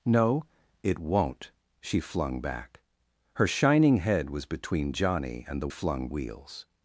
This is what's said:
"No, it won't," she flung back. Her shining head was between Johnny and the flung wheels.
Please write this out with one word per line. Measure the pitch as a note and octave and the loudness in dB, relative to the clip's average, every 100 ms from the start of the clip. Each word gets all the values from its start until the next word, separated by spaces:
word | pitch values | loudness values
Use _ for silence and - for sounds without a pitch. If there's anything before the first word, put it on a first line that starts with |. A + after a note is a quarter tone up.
"No, | A#2+ A#2 A2+ C#3+ - _ _ _ | 4 4 4 0 -4 _ _ _
it | G2+ F2 | -2 -2
won't," | D#2+ G2+ D2 - - _ _ _ | 0 0 0 -4 -18 _ _ _
she | - F#2+ | -2 -2
flung | - F2 C#2+ B1+ | -2 -4 -4 -4
back. | C2 B1 - - _ _ _ _ _ | -6 -8 -12 -20 _ _ _ _ _
Her | - G2 | 0 0
shining | - C#3 D3+ D#3 A#2 | 4 4 6 6 4
head | F2+ F#2 C#2 | 4 0 0
was | C#2+ | -6
between | - D2+ - E2 C#2+ | -6 -8 -2 -2 -2
Johnny | C2+ F#2+ F2 C2 A#1+ B1 | 0 0 0 -4 -8 -8
and | C#2+ | -6
the | C#2+ | -6
flung | - F2 C2+ B1+ | -4 -4 -4 -4
wheels. | D2 A#1+ G#1+ - - - _ | -6 -8 -10 -16 -18 -20 _